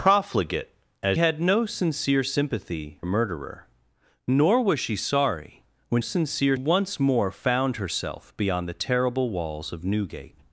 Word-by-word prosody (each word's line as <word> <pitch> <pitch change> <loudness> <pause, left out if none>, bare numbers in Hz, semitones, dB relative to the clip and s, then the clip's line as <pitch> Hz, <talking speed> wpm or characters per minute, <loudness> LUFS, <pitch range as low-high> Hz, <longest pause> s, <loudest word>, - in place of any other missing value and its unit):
Profligate 195 - +2 0.3
as 100 +9 +2
had 165 -2 +3
no 195 +7 +3
sincere 145 -8 +1
sympathy 110 - -3
a 85 - -8
murderer. 95 -6 -3 0.6
Nor 155 - +5
was 190 - +2
she 110 - -2
sorry 130 - -1 0.3
when 120 0 +2
sincere 140 -2 +1
once 170 +9 +1
more 125 -8 +3
found 125 +4 0
herself 95 -5 -4
beyond 90 -4 -1
the 85 - -7
terrible 125 -1 0
walls 80 -3 -5
of 85 0 -9
Newgate. 100 -1 -4
125 Hz, 135 wpm, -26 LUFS, 95-150 Hz, 0.6 s, Nor